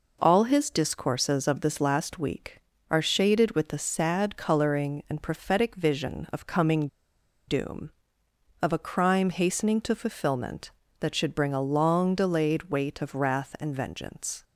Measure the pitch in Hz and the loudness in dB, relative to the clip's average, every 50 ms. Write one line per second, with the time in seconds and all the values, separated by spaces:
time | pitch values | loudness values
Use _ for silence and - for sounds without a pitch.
0 | _ _ _ _ - 165 175 196 226 240 277 285 294 - - 160 156 - - - | _ _ _ _ 4 6 6 6 6 6 4 2 2 2 0 0 0 0 -2 -4
1 | - 143 123 131 - - 143 135 - 147 139 - - 151 - - 147 139 139 147 | -2 -2 0 0 0 0 0 0 2 0 -2 0 0 -2 0 0 0 0 0 0
2 | - - - - 151 - - - _ - - - _ _ _ _ _ _ 160 160 | -2 -6 -6 -4 -4 -4 -4 -6 _ -18 -20 -20 _ _ _ _ _ _ 0 0
3 | 160 - - - 196 202 214 214 226 220 - 156 156 - - 147 - - - - | 2 2 2 2 4 4 6 6 4 4 4 -2 -2 -2 -6 -6 -6 -4 -2 0
4 | 165 160 170 190 208 208 - - - - 160 147 151 147 147 143 143 143 143 147 | 0 0 2 0 -2 -2 -4 -6 0 2 2 4 4 2 2 0 -2 -2 -4 -8
5 | - _ 156 151 - - 160 - - - 190 202 233 226 - 185 170 151 143 135 | -6 _ -8 -6 -4 -6 -8 -8 -2 -2 2 2 2 0 -2 0 2 2 2 2
6 | 131 - - - 165 - - - - - - 190 165 156 160 156 147 139 _ _ | -4 -6 -6 -8 -8 -8 -10 -10 -10 -4 0 2 2 4 2 2 0 -2 _ _
7 | _ _ _ _ _ _ _ _ _ _ 151 135 - - - - - 156 _ _ | _ _ _ _ _ _ _ _ _ _ -4 -4 -4 -6 -10 -12 -12 -14 _ _
8 | _ _ _ _ _ _ _ _ _ _ _ _ - 165 165 156 - - - 202 | _ _ _ _ _ _ _ _ _ _ _ _ -2 -2 -2 -4 -6 -6 -2 2
9 | 180 185 190 190 190 185 170 - 180 180 - - - 214 214 220 - - 220 - | 2 4 4 4 2 0 0 0 0 0 0 0 0 0 0 0 0 -2 -4 -2
10 | - 220 - - - 147 135 123 120 - - - - - _ _ _ _ _ _ | -4 -8 -6 -2 -2 -2 0 -2 -4 -8 -8 -12 -14 -18 _ _ _ _ _ _
11 | - 151 - - - 147 - - 147 143 139 135 135 139 147 147 156 165 165 175 | -6 -4 -2 -2 -4 -2 0 0 0 0 0 -2 0 0 2 2 4 4 4 4
12 | 180 185 185 185 196 185 170 160 156 151 160 160 - - 160 139 139 143 - - | 2 2 2 2 0 0 2 2 2 2 0 -2 -2 -4 -4 -2 -2 -4 -4 -6
13 | 151 139 - 135 143 135 131 139 139 - - - 147 156 139 131 120 - - - | -8 -6 -2 -2 0 0 0 -2 -4 -8 -12 -8 -6 -6 -4 -4 -6 -6 -8 -10
14 | - - - - - - - - _ _ _ | -12 -12 -12 -10 -10 -10 -10 -10 _ _ _